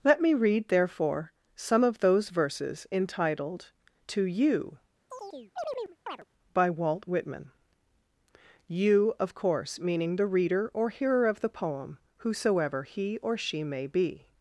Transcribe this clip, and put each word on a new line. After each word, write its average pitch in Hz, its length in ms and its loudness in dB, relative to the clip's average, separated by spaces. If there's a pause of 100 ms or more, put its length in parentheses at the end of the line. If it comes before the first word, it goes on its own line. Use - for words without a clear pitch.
Let 294 160 6
me 330 140 4
read 220 360 2
therefore 165 640 0 (240)
some 233 280 2
of 240 160 0
those 196 300 4
verses 147 640 -4
entitled 170 800 -4 (360)
"To 202 160 0
You" 190 540 0 (1800)
by 180 160 4
Walt 160 360 -4
Whitman 147 440 -6 (1160)
"You" 202 520 4
of 190 160 -2
course - 440 -2
meaning 170 380 -2
the 202 80 2
reader 185 480 0
or 220 160 -2
hearer 254 380 2
of 208 140 0
the 220 100 -2
poem 143 480 -6 (180)
whosoever 165 680 0
he 202 340 -6
or 226 180 -2
she 156 260 -6
may 139 240 -4
be. 175 420 -2 (120)